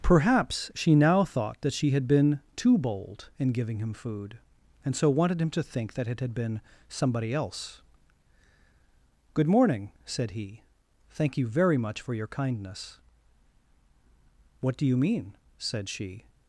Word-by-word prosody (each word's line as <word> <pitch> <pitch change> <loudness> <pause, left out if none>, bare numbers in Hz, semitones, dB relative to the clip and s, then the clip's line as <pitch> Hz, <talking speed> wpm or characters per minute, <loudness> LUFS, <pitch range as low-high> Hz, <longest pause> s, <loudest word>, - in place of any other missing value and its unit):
Perhaps 220 - +4
she 160 -3 +5
now 170 +7 +7
thought 105 - -4
that 145 - -1
she 150 - +1
had 135 -2 +1
been 145 0 +5 0.2
too 245 0 +5
bold 105 - -6
in 130 -2 +1
giving 115 -2 -4
him 110 0 -5
food, 105 0 -10 0.5
and 135 -2 -2
so 155 - +4
wanted 165 +4 +2
him 160 - +1
to 165 0 -1
think 115 -7 -7
that 130 -3 -4
it 120 -1 -5
had 125 -3 -4
been 115 -2 -4 0.3
somebody 120 -4 -2
else. 145 - -5 1.5
"Good 155 0 +2
morning!" 180 - +4
said 120 -4 -4
he. 110 0 -11 0.5
"Thank 150 -4 -2
you 135 - 0
very 165 +8 +3
much 110 -4 -3
for 125 - -6
your 110 -1 -6
kindness." 105 - -7 1.6
"What 130 -1 -1
do 145 - 0
you 130 -1 +3
mean?" 140 - 0 0.2
said 100 -2 -5
she. 105 +1 -9
130 Hz, 155 wpm, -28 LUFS, 110-150 Hz, 1.6 s, now